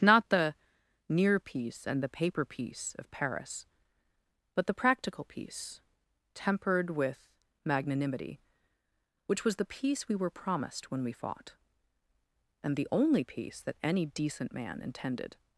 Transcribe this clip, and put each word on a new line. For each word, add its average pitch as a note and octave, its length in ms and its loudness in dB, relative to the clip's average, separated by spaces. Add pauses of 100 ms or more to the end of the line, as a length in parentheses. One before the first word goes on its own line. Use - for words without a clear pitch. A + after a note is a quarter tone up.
Not G#3+ 260 8
the D#3+ 260 4 (520)
"near" F#3+ 320 4
peace - 460 -6
and C3+ 160 0
the C3+ 80 -2
paper E3 340 -2
peace - 540 -8
of - 140 -14
Paris; - 560 -6 (880)
but F3+ 100 2
the G3+ 80 0
practical - 500 2
peace, - 580 -12 (520)
tempered F#3 560 0
with C#3 400 -2 (340)
magnanimity, C#3 760 -2 (880)
which - 180 0
was A3 120 2
the - 140 -2
peace - 360 -2
we G#3+ 80 2
were F#3 160 -2
promised - 580 -4
when C3 140 -2
we A#2+ 80 -2
fought, - 480 -8 (1040)
and C#3+ 140 0
the C#3+ 160 -2
only A#3 320 4
peace - 340 -10
that - 240 -6
any E3+ 220 2
decent D3 480 -4
man A2 280 -8
intended. B2+ 540 -6 (240)